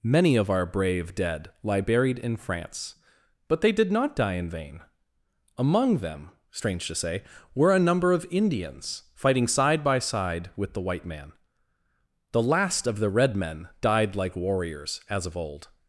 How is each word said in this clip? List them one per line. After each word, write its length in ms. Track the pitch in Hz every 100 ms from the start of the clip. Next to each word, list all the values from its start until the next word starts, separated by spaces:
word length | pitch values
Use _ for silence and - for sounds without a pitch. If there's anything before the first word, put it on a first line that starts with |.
Many 320 | 113 147 180
of 140 | 120 98
our 160 | 95
brave 480 | 87 98 95 90 85
dead 380 | 87 87 80 78 _
lie 200 | 104 98
buried 400 | 98 117 131 123
in 160 | 120 113
France, 600 | - 87 - - - - _ _ _ _ _
but 140 | 160
they 100 | 220
did 200 | 214 202
not 240 | 214 285 285
die 180 | 104
in 160 | 90 85
vain. 320 | 82 73 80 - _ _ _ _ _ _ -
Among 400 | 131 202 262 160
them, 340 | 87 73 78 _ _
strange 360 | - 110 90 -
to 80 | 82
say, 280 | 85 92 - - _
were 200 | 127 165
a 60 | 190
number 320 | 170 180 180
of 140 | 175 -
Indians, 760 | 180 214 117 82 67 - - _
fighting 340 | - 135 131 117
side 360 | - 135 156
by 160 | 143 131
side 500 | - 113 92 85 87 -
with 180 | 98
the 80 | 104
white 240 | 92 90 87
man. 280 | 78 71 _ _ _ _ _ _ _ _ _ _
The 100 | 117
last 440 | 120 165 196 - 123
of 140 | 104
the 100 | 104
red 260 | 104 131 101
men 340 | 82 78 90 _
died 340 | 110 110 107 98
like 200 | 95 90
warriors, 680 | 90 98 85 73 73 - -
as 160 | 101 87
of 100 | 87
old. 340 | 78 71 - _